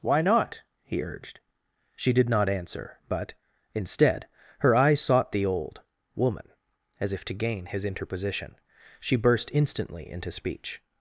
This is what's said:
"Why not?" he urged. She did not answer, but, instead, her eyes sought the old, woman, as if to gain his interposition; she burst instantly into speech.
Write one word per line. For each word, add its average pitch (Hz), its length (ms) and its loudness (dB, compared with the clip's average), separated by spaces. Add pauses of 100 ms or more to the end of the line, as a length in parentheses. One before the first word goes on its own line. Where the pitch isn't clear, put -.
"Why 143 220 2
not?" 208 380 0 (240)
he - 180 -4
urged. - 380 -12 (540)
She - 180 0
did 120 160 4
not 104 180 2
answer, - 520 -6 (100)
but, 92 240 -4 (420)
instead, 110 520 0 (320)
her 127 140 4
eyes 143 280 4
sought - 320 2
the 98 140 2
old, 90 360 -2 (340)
woman, 113 340 -2 (520)
as 101 120 -2
if - 120 -8
to - 80 -6
gain 107 320 -4
his 98 180 -6
interposition; 95 760 -6 (440)
she - 160 0
burst 117 360 2
instantly 113 540 0
into 87 240 -8
speech. - 520 -8 (180)